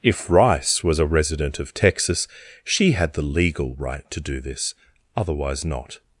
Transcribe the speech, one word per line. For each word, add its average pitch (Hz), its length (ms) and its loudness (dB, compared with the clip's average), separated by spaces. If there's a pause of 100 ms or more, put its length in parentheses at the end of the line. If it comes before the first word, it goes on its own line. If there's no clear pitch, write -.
If - 260 0
Rice 87 540 4
was 80 140 2
a 80 80 4
resident 76 540 0
of - 140 -10
Texas - 540 0 (360)
she - 300 2
had 85 200 0
the 82 80 -4
legal 73 540 0
right 67 360 -10
to - 80 -8
do 71 220 -6
this, 67 320 -8 (420)
otherwise 71 480 -4
not. 71 360 -8 (200)